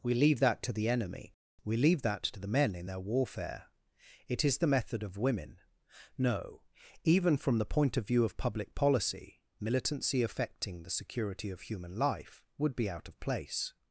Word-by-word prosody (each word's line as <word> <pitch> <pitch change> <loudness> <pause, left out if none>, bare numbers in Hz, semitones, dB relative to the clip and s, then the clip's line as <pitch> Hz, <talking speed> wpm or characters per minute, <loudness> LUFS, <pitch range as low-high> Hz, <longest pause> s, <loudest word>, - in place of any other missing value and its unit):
We 120 0 +2
leave 145 +2 +5
that 125 -4 +4
to 125 - -2
the 110 +1 0
enemy. 115 -7 -2 0.3
We 110 +1 -1
leave 155 +5 +5
that 105 -4 -1
to 105 - -2
the 100 - -8
men 125 -2 +3
in 90 +1 -8
their 95 0 -6
warfare. 120 +7 -3 0.6
It 125 +5 0
is 140 -1 +4
the 170 - +3
method 120 -5 +1
of 100 -2 -8
women. 125 -1 -1 0.6
No, 125 -7 -1 0.4
even 175 -2 +5
from 130 -4 +1
the 110 - +1
point 145 +2 +1
of 110 -6 0
view 120 -1 +4
of 110 - -3
public - - -4
policy, 140 -7 +1 0.2
militancy 130 +3 +1
affecting 90 -5 -4
the 90 - -12
security 100 +1 -3
of 90 - -10
human 90 -3 -8
life 140 +2 -2
would 150 -3 0
be 115 -4 0
out 85 -3 -8
of - - -17
place. - - -2
120 Hz, 185 wpm, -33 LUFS, 100-135 Hz, 0.6 s, leave